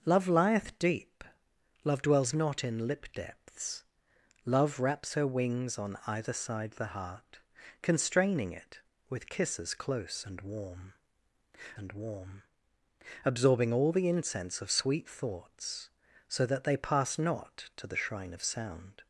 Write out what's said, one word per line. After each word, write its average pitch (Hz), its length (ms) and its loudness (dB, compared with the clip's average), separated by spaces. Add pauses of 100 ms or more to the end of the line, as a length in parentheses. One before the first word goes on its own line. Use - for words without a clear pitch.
Love 185 240 4
lieth 185 520 4
deep; - 440 0 (600)
Love 143 180 2
dwells 139 320 6
not 156 300 0
in 113 240 0
lip 143 260 -2
depths: - 720 -10 (640)
Love 135 340 4
wraps 135 340 0
her 147 140 2
wings 123 500 0
on 101 180 -4 (120)
either 110 260 -2
side 110 380 -4
the 110 160 -6
heart, 92 500 -10 (460)
Constraining 170 680 2
it - 280 -14 (320)
with - 180 -6
kisses - 460 -4
close - 500 -6
and 95 160 -10
warm 95 540 -10 (800)
and 95 160 -12
warm, 98 520 -10 (800)
Absorbing 123 480 6
all 139 200 4
the 185 160 4
incense 127 520 -2
of - 120 -6
sweet 139 360 0
thoughts - 800 -8 (400)
So - 180 0
that 131 180 -2
they 143 120 2
pass 139 400 0
not - 600 -4
to - 100 -12
the 101 100 -8
shrine 92 380 -6
of 87 80 -10
sound. 95 680 -8